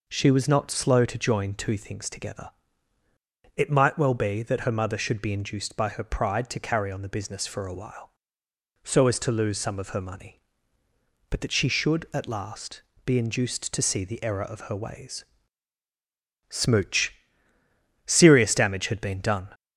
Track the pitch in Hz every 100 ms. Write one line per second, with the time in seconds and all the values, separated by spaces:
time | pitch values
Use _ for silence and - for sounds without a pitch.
0 | _ - 147 135 127 143 - - - 127
1 | 120 113 - 107 98 101 - 104 - 101
2 | - - 104 - - _ _ _ _ _
3 | _ _ _ _ _ - 143 139 139 -
4 | 139 123 104 104 117 131 - 110 110 107
5 | - 110 110 101 98 101 - - 107 -
6 | 104 - 110 104 123 - - 113 98 95
7 | 98 110 98 98 - - 95 92 104 -
8 | - _ _ _ _ _ _ _ - 156
9 | 127 113 - 110 107 101 - 98 92 104
10 | 92 - - _ _ _ _ _ _ _
11 | _ _ _ - - - 135 - 151 165
12 | - 143 - 107 101 113 - - _ _
13 | - 127 117 117 123 - - - - 104
14 | 95 113 117 98 104 107 - 101 113 127
15 | 127 - - _ _ _ _ _ _ _
16 | _ _ _ _ _ - - 110 90 -
17 | - - _ _ _ _ _ _ _ _
18 | - - 165 139 107 - 107 95 - 104
19 | 101 95 110 101 95 - _